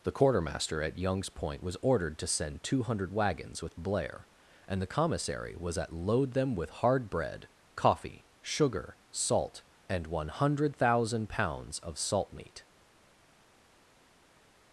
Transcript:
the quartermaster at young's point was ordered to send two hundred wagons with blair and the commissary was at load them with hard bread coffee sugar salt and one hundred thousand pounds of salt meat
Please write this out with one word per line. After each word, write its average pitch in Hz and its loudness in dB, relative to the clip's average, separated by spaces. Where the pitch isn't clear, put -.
the 90 0
quartermaster 85 2
at 76 -2
young's 92 -2
point 73 -6
was 87 -6
ordered 90 2
to 90 -4
send 76 -2
two 135 0
hundred 95 -2
wagons 90 -2
with - -8
blair 87 -2
and 98 0
the 95 0
commissary 82 -2
was 87 -4
at - -4
load 110 2
them 131 0
with 82 -2
hard 123 2
bread 58 -4
coffee - 2
sugar - 0
salt - 0
and 87 0
one 78 -2
hundred 143 2
thousand 120 4
pounds 69 -2
of 82 -10
salt - 0
meat - -16